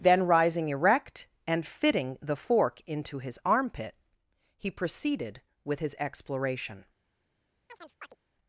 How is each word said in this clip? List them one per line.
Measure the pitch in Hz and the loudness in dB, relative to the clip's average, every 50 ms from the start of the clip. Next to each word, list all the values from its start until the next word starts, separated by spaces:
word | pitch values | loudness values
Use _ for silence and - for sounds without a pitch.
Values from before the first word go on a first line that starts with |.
Then | 170 180 180 190 185 | 6 6 6 6 6
rising | 175 170 165 165 170 165 170 160 151 | 4 6 6 6 4 2 0 -2 -2
erect, | 143 135 151 190 233 285 _ - _ - - _ _ _ _ | -2 2 4 4 4 4 _ -6 _ -8 -10 _ _ _ _
and | - 165 170 156 | -2 -2 -2 -2
fitting | - - - - 302 285 190 127 131 131 - - | -8 -6 0 0 2 2 2 -2 -4 -8 -8 -4
the | 147 147 | -6 -6
fork | - - - 240 220 156 120 - - _ | -6 0 2 4 4 4 2 0 -6 _
into | - 156 151 147 - 147 135 | -8 -8 -6 -6 -6 -10 -8
his | 123 131 117 - _ | -8 -8 -10 -4 _
armpit, | 180 208 254 269 240 - - - - _ _ _ _ _ _ _ _ _ _ _ _ _ | 2 2 2 0 -4 -8 -10 -12 -12 _ _ _ _ _ _ _ _ _ _ _ _ _
he | _ - 196 | _ -8 -8
proceeded | - - 185 160 - - - 294 285 196 135 107 101 - _ _ _ _ _ | -4 -4 -4 -2 -2 -2 -2 -2 -4 -4 -6 -10 -12 -16 _ _ _ _ _
with | 147 147 | -6 -4
his | 143 160 143 - - | -4 -4 -6 -4 -6
exploration. | 147 135 - - - - 139 131 135 131 131 123 - - 104 95 92 _ _ _ _ _ _ _ _ _ _ _ _ _ _ _ _ _ 480 _ 339 294 _ _ 330 - 226 _ _ _ _ _ _ | -6 -6 -6 -10 -8 -6 -6 -4 -2 -4 -4 -4 -8 -10 -12 -16 -20 _ _ _ _ _ _ _ _ _ _ _ _ _ _ _ _ _ -20 _ -20 -20 _ _ -20 -20 -20 _ _ _ _ _ _